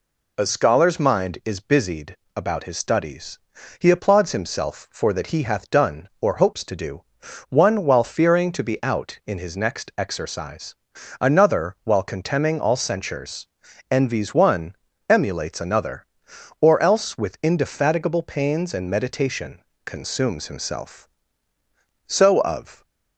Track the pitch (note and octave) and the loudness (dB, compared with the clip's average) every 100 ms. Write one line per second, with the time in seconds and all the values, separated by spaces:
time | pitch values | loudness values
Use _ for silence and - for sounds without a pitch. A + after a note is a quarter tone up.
0 | _ _ _ - G2+ - A#2 B2 F3 E3+ | _ _ _ -4 -2 2 4 6 4 2
1 | C#3+ G#2+ F#2 - A2+ G2 _ C#3+ F#2+ D#2+ | 2 2 -2 -6 -6 -8 _ 2 2 -8
2 | D2+ - _ - F#2 E2 - E2 - A2 | -10 -20 _ -8 -4 -6 -6 -10 -2 -2
3 | D#2+ C#2 - - _ - - - F3 F3 | -2 -14 -18 -20 _ -20 -20 2 4 4
4 | - G3+ F#3+ A2+ E2+ - D2 - - - | 4 4 4 -4 -4 -4 -6 -6 -20 -2
5 | A2 F#2 E2+ D#3+ A#2 G2+ - C#3+ A#2+ D2 | 0 0 -2 -4 -2 -4 0 2 2 -4
6 | F2+ _ G#2+ - G3+ - - E2+ D#2 C#2+ | -16 _ -2 2 2 2 -12 -8 -8 -10
7 | _ _ - - - B2+ G3 A3 D#3 B2 | _ _ -20 -20 0 4 6 4 4 4
8 | A2+ - E3 F3 F3 F3 A2+ - C3 F#2+ | 2 0 2 2 0 -4 -6 -4 -2 -4
9 | - - - F#2+ F2 F#2 A2 - - - | -6 -14 -8 -8 -6 -2 -4 -4 -10 -8
10 | G2 - D#2+ - D2+ D2+ - _ _ - | -6 -6 -8 -8 -12 -14 -18 _ _ -20
11 | - - C3 D#3 G3+ G2+ E2+ - - G2+ | -20 -2 2 6 4 4 -4 -8 0 0
12 | - G2 - C#3 D#3 D#3+ G2+ B2 - F#2+ | 0 -10 -4 -2 -2 0 0 0 -2 -6
13 | - D2+ - - - _ - - _ C3 | -6 -10 -10 -16 -18 _ -20 -20 _ 2
14 | C3 A2+ G2+ - F#3 F#2 E2 - _ _ | 2 0 0 4 4 2 -6 -14 _ _
15 | - A3 A#2 E2+ F#2 - F2 A2 - B2 | 2 2 2 -2 -6 -6 -2 -2 -2 -10
16 | _ _ _ - - _ D#3+ D#3 E3+ A3 | _ _ _ -20 -20 _ 4 6 4 2
17 | - - G2+ - D#3 E3+ D3 - C#3+ E3 | -2 -6 -6 -2 0 0 -2 0 0 0
18 | D#3+ E3 - - C#3 D#3 F3 F#2+ F2+ G2 | -2 -4 -4 -2 -2 -2 -4 -6 -2 -2
19 | A#2+ - C3+ - C#3+ - _ _ - E2+ | -4 -2 -4 -4 -10 -14 _ _ -14 -12
20 | - - C3 D#2+ - C#2+ - A#1+ - - | -8 -4 -2 -4 -10 -10 -8 -8 -10 -18
21 | _ _ _ _ _ _ _ _ _ _ | _ _ _ _ _ _ _ _ _ _
22 | _ - G3 F#3 - D#2+ - - _ _ | _ 4 4 6 0 -4 -10 -20 _ _
23 | _ | _